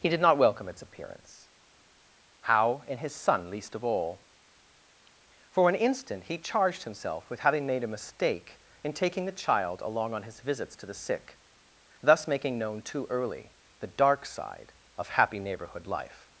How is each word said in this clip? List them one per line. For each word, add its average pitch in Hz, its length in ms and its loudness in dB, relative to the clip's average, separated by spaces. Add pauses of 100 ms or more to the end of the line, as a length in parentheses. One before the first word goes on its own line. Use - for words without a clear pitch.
He 175 80 2
did 165 120 2
not 160 180 8
welcome 107 280 4
its 90 140 -12
appearance - 680 -16 (960)
how, 117 420 4
in 131 100 -6
his 143 160 -8
son 90 380 0
least 104 240 -10
of 110 80 -6
all. 92 400 -2 (1300)
For 180 180 6
an 175 60 2
instant 240 480 -2
he - 160 -6
charged 190 460 0
himself 90 440 -8
with 120 120 -8
having 143 260 2
made 131 160 0
a 110 100 -4
mistake - 680 -4 (240)
in 147 100 -4
taking 180 320 -2
the 190 140 -8
child 95 420 0
along 113 340 -2
on 104 80 -6
his 113 160 -14
visits 127 380 -4
to 101 100 -14
the 101 80 -10
sick, - 420 -6 (640)
thus 151 260 6
making 135 300 0
known 110 240 -4
too 135 300 -6
early 117 400 -4 (280)
the - 60 -6
dark 139 400 2
side - 480 -12 (240)
of 90 120 -6
happy 110 280 2
neighborhood 90 480 -6
life. 76 440 -8 (100)